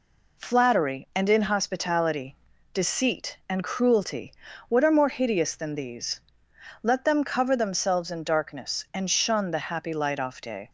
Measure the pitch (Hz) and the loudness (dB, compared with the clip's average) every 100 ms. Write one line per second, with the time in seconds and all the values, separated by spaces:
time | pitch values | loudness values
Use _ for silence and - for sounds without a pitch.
0 | _ _ _ _ - 247 247 214 143 135 | _ _ _ _ 0 4 6 4 2 -4
1 | - 190 196 220 202 208 - 180 - 170 | -6 -2 4 4 4 0 -2 -6 0 2
2 | 165 151 131 - _ _ _ 196 180 - | 2 -2 -8 -16 _ _ _ -2 -2 0
3 | 254 - - - - 185 180 - 247 226 | -2 -2 -10 -14 -6 -2 -2 2 4 4
4 | - 127 95 _ - - - 240 311 302 | 2 -8 -10 _ -20 -20 0 4 6 6
5 | 285 - 254 196 151 - 156 147 127 120 | 4 2 0 2 0 -2 -6 -6 -8 -8
6 | - - _ _ _ _ - - 214 262 | -8 -8 _ _ _ _ -20 -4 0 2
7 | 302 302 277 240 254 262 208 180 196 180 | 2 2 0 0 0 0 0 -2 0 0
8 | 170 170 160 156 151 139 113 - - 190 | -2 -8 0 0 0 -10 -8 -8 -6 -6
9 | 185 - - 220 190 160 - 165 165 156 | -2 0 2 0 0 -4 -4 -6 -4 -2
10 | 147 143 131 127 117 101 104 | -2 -2 -6 -8 -12 -12 -10